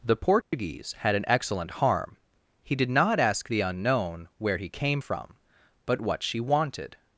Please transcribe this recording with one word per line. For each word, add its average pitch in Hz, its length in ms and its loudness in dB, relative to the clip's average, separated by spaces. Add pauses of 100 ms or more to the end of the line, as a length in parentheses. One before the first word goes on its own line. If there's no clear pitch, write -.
The 113 120 4
Portuguese 135 840 0
had 107 140 2
an 101 140 2
excellent 98 440 0
harm; - 460 0 (460)
he - 120 -4
did 131 140 0
not 170 300 2
ask 110 280 0
the 110 140 0
unknown 92 680 -2 (100)
where 104 180 0
he 95 100 -6
came 143 320 -2
from, 71 400 -6 (480)
but 123 140 0
what 98 220 -2
she - 160 -4
wanted. 143 580 0 (200)